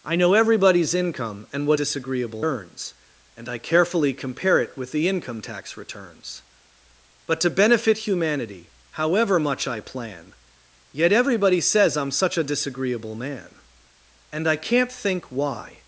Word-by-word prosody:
I 165 - -2
know 175 +1 +4
everybody's 195 -7 +4
income 130 - -4
and 145 +1 -3
what 150 0 +3
disagreeable 130 -6 -3
earns, 125 - -5 0.4
And 115 +1 -14
I 125 -1 -5
carefully 170 +1 +2
compare 130 +8 0
it - - -5
with 130 -1 -8
the 155 +3 0
income 145 - -4
tax - - -11
returns; - - -13 0.9
But 165 0 0
to 175 0 +3
benefit 220 +1 +3
humanity, 145 - -3 0.2
however 185 +4 +1
much 145 -4 -2
I 120 -5 -5
plan, 110 -9 -12 0.6
Yet 170 +6 +3
everybody 215 -7 +3
says 205 -1 +4
I'm 140 -2 -2
such 175 +6 0
a - - +2
disagreeable 130 -6 -4
man! 125 +3 -10 0.8
And 155 +1 -3
I 155 -1 +3
can't 245 +10 +1
think 200 -8 -3
why! 130 -7 -5
155 Hz, 145 wpm, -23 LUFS, 130-185 Hz, 0.9 s, know